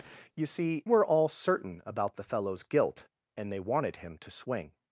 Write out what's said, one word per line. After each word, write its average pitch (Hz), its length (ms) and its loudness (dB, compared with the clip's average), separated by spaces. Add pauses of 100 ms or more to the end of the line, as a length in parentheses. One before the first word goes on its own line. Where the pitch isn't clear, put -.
(340)
You 156 120 -2
see, 160 400 -2
were 220 200 6
all 156 260 6
certain 95 580 -2
about 104 300 -2
the 101 60 -10
fellow's 98 380 -4
guilt, - 460 0 (280)
and 104 160 -8
they 98 80 -4
wanted 110 380 -2
him 82 220 -14
to - 100 -18
swing. 98 460 -8 (160)